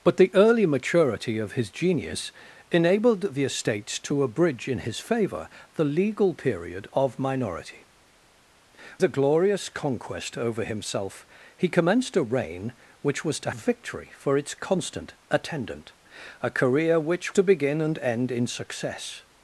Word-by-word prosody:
But 175 - +4
the 185 0 +7
early 215 +2 +7
maturity 135 -5 +2
of 110 -2 -4
his 125 -6 -3
genius 185 - -2 0.4
enabled 200 - +4
the 140 +1 -1
Estates 105 -5 -2
to 140 -1 0
abridge 155 - 0
in 130 -5 -2
his 115 - -6
favour 220 -6 -2 0.3
the 165 - +2
legal 190 +5 +2
period 95 - -5
of 135 -3 0
minority. 130 -4 -4 1.2
A 185 - +6
glorious 165 +8 +2
conquest 140 - -6
over 115 -1 -3
himself 100 -3 -6 0.3
he 180 - 0
commenced 185 +10 +3
a - - +4
reign 120 - -4 0.3
which 145 -2 -2
was 150 -4 -2
to - - -4
victory 245 -1 -5
for 140 -1 0
its 145 - -4
constant 190 -3 -4 0.2
attendant, 75 +1 -4 0.5
a - - -2
career 160 +6 +3
which 170 +3 -2
to 200 - +5
begin 160 -6 +3
and 155 +1 -1
end 125 +1 -1
in 120 -1 -1
success. - - -7
145 Hz, 140 wpm, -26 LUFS, 125-185 Hz, 1.2 s, the